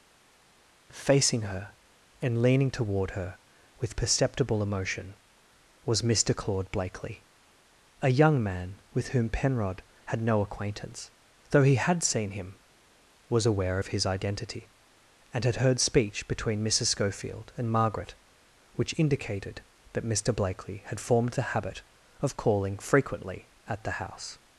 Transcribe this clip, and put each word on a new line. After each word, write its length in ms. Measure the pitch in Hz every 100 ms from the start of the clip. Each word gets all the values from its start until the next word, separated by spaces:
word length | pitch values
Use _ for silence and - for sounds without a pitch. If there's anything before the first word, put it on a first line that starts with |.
| _ _ _ _ _ _ _ _ _
Facing 500 | - - 139 - 123
her, 320 | 104 95 101 - _ _ _ _
and 200 | 135 117
leaning 280 | 123 135 135
toward 420 | - 107 98 95
her 280 | - 90 - _ _ _ -
with 180 | 113
perceptible 680 | - 117 - 135 - 123 110
emotion, 540 | 101 98 95 - 92 - _ _ _ _ _ _
was 180 | - 110
Mister 300 | 117 110 -
Claude 360 | 123 - 95 95
Blakely 560 | 101 90 - 135 107 - _ _ _ _ _ _ _
a 80 | 139
young 340 | 127 156 143
man 380 | 104 90 90 98 -
with 160 | 127 -
whom 200 | 127 113
Penrod 540 | - 135 127 98 95 - - -
had 160 | 120
no 180 | 113 107
acquaintance, 680 | 101 - 101 107 - - - _ _ _ _
though 100 | 147
he 140 | 135
had 280 | 127 - 175
seen 280 | - 120 101
him, 280 | 101 92 - _ _ _ _ _ _ _
was 160 | 120
aware 340 | 110 101 92 92
of 100 | -
his 180 | 110
identity, 680 | 101 95 101 101 - 113 - _ _ _ _ _ _
and 100 | 123
had 140 | 123 107
heard 240 | 131 123
speech 480 | - 143 104 - -
between 340 | - 117 107
Missus 260 | 110 - 113
Schofield 640 | - 101 - - 101 - -
and 140 | 113
Margaret 440 | 113 113 - - - _ _ _ _ _
which 240 | - 120 -
indicated 640 | 156 135 - 98 87 - - _ -
that 120 | 113
Mister 280 | 113 107 -
Blakely 500 | 110 95 - - 95 -
had 120 | 107
formed 320 | - 117 120
the 240 | - 110 117
habit 240 | 95 - - _ _ -
of 160 | 139 -
calling 400 | 123 101 98 98
frequently 720 | - 143 - 92 90 92 - _ -
at 180 | 104
the 80 | 101
house. 440 | - 87 - - - _